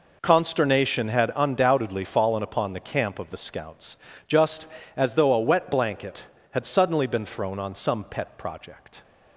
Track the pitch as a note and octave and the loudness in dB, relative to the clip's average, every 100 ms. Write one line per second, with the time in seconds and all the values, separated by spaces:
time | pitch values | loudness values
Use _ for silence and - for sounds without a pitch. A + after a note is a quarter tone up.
0 | _ _ - E3 E3 - C#3+ C3+ C3 - | _ _ 4 6 4 0 2 2 2 -2
1 | A2 A#2+ A2+ C#3 C#3+ B2 B2+ C3+ A2 F#2+ | 0 2 0 0 -2 2 4 4 0 -4
2 | F#2+ A#2+ A2 A2 G#2 - G2+ F#2 - C#3+ | -2 0 2 0 -2 -2 -4 -6 -4 -2
3 | A2 G2 F2 F#2 - - D#2 - - - | -2 -6 -12 -10 -10 -10 -12 -16 -16 -16
4 | - - _ D3+ D#3 - - - - - | -20 -20 _ 2 2 -2 -14 -18 -14 -2
5 | C3+ A#2 C#3+ A#2 A2+ F3 - C3+ A#2 F#2+ | 0 4 4 4 4 0 2 0 0 -4
6 | G2+ - - _ _ C3 - - F#3 D#3+ | -12 -12 -18 _ _ -6 0 2 4 2
7 | B2 A#2 G#2+ - G2 G2 G2 G2 - A#2 | 0 -2 -4 -6 -4 -4 -6 -4 -2 -2
8 | F#2+ - G2 - F2 D#2+ - - - - | -4 -8 -10 -10 -10 -10 -16 -20 -20 -20
9 | _ _ _ | _ _ _